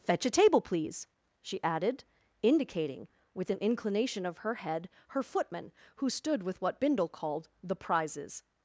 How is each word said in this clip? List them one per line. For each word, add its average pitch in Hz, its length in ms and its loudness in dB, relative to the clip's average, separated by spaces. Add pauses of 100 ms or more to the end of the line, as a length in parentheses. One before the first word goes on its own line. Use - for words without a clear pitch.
"Fetch - 240 0
a 240 60 2
table, 339 320 8
please," - 460 -4 (340)
she - 200 -6
added, 165 440 -2 (360)
indicating, 175 680 2 (260)
with 185 160 -4
an 190 80 0
inclination 214 640 0
of 175 140 -4
her 220 160 -4
head, 175 340 -4 (200)
her 269 140 -4
footman, - 520 -4 (240)
who 269 120 -2
stood 262 360 -2
with 185 160 -4
what 185 220 0
Bindle 254 280 2
called 156 400 -6 (160)
"the 185 120 -4
prizes." 160 680 -2 (200)